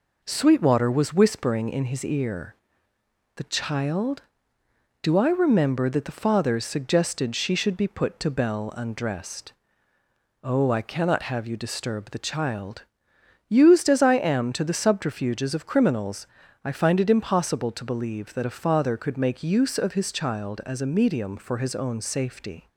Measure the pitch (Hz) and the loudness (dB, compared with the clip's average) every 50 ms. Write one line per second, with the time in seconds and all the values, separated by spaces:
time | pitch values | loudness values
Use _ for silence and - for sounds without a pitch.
0 | _ _ _ _ _ - - - - 302 320 277 190 139 123 117 120 123 123 143 | _ _ _ _ _ -10 -6 2 4 4 6 6 6 4 4 4 2 2 2 0
1 | 147 - 151 180 214 208 - - - 127 113 113 110 113 - 135 135 123 139 135 | 0 0 4 4 4 4 4 -2 -2 -2 0 0 -2 -4 -2 -4 -4 -4 -4 -6
2 | - - 151 143 131 117 101 87 80 113 - _ _ _ _ _ _ _ _ _ | -4 -4 -2 -2 -2 -4 -4 -6 -8 -12 -16 _ _ _ _ _ _ _ _ _
3 | _ _ _ _ _ _ _ - 143 _ - - - - 151 139 139 143 156 185 | _ _ _ _ _ _ _ -14 -10 _ -6 -6 -4 -4 -4 -2 -2 -2 -2 -2
4 | 220 262 285 - _ _ _ _ _ _ _ _ _ _ _ _ _ _ _ _ | -2 -4 -4 -6 _ _ _ _ _ _ _ _ _ _ _ _ _ _ _ _
5 | - 160 156 185 233 311 359 359 359 311 233 180 147 135 131 123 127 127 127 147 | -2 2 2 4 4 2 2 2 4 4 4 4 4 2 2 0 0 0 0 -2
6 | - - - - - 220 214 202 156 131 117 117 - - - 151 135 - - 170 | -4 -4 -14 -4 0 2 2 4 2 2 0 -2 -4 -4 -6 -6 -2 2 2 2
7 | 170 - - - 139 117 120 - - - 185 - - 208 185 - 202 190 _ - | 2 0 -4 -4 -4 -4 -4 -6 -2 -2 -2 0 0 -2 0 0 -4 -4 _ -4
8 | 151 107 - _ - 160 135 135 123 113 107 107 107 107 - 117 120 117 110 - | -4 -4 -4 _ -6 -4 -2 0 -2 -2 -2 -4 -6 -8 -8 -8 -8 -8 -6 -4
9 | 120 113 101 85 - - - - _ - _ _ _ _ _ _ _ _ _ _ | -4 -4 -4 -6 -10 -12 -14 -14 _ -18 _ _ _ _ _ _ _ _ _ _
10 | _ _ _ _ _ _ _ _ - 131 127 135 139 127 117 110 110 - - 165 | _ _ _ _ _ _ _ _ -6 -2 0 2 2 2 2 0 -2 -6 -4 -2
11 | 165 180 160 - - - 131 117 113 117 113 110 120 113 - - - 123 110 107 | 0 0 0 0 -2 -4 -6 -6 -4 -6 -8 -8 -8 -8 -8 -8 -6 -6 -6 -6
12 | 104 - - 113 - - - 151 156 135 113 101 98 95 117 - - _ _ _ | -8 -10 -12 -8 -8 -8 -6 -4 -4 -4 -4 -6 -8 -10 -14 -16 -20 _ _ _
13 | _ _ _ _ _ _ _ _ _ _ 208 247 294 330 359 330 - 294 285 262 | _ _ _ _ _ _ _ _ _ _ 6 8 10 10 10 8 6 2 4 6
14 | 277 254 254 247 - 170 143 127 120 120 127 - 156 156 170 - - 220 214 196 | 6 4 4 4 2 0 0 0 0 -2 -2 -2 -4 -2 -2 2 2 2 2 2
15 | - 156 - - 135 123 120 113 135 135 147 160 - - - 277 254 175 127 110 | -2 -6 -4 -2 -2 -2 -2 -2 -4 -4 -4 -6 -8 0 2 4 4 4 2 0
16 | 101 101 101 - - _ _ _ - _ _ _ _ 139 143 - 170 160 175 185 | -4 -6 -8 -10 -14 _ _ _ -20 _ _ _ _ -8 -4 2 2 4 4 4
17 | 196 196 220 226 214 - 196 180 170 - 156 120 127 117 107 - 123 117 123 117 | 4 4 4 2 2 2 0 0 0 0 -4 -2 -4 -6 -6 -6 -6 -6 -4 -4
18 | 120 117 110 107 104 - - 127 120 123 - - - 165 160 156 143 131 117 113 | -4 -4 -6 -8 -10 -8 -6 -6 -6 -6 -6 -4 0 2 2 2 2 0 -2 -2
19 | - 147 123 131 131 127 127 - - 160 185 233 269 262 - - - 190 - 196 | -4 -6 -2 0 -2 -2 -2 -2 -4 0 2 2 2 0 0 -2 -4 -2 -2 -2
20 | 190 - - - 156 131 110 104 104 101 107 - - - 131 123 135 135 151 196 | -4 -4 -6 -4 -4 -4 -4 -4 -6 -6 -8 -8 -8 -8 -6 -4 -4 -2 2 2
21 | 240 240 160 120 104 98 98 95 - - 127 117 131 127 - - 131 127 117 110 | 2 2 2 -2 -4 -4 -6 -10 -6 -6 -4 -2 -2 -4 -4 -4 -4 -4 -4 -4
22 | - - - 139 131 123 - - - 104 82 82 _ _ _ | -6 -6 -4 -4 -4 -4 -6 -12 -14 -14 -14 -14 _ _ _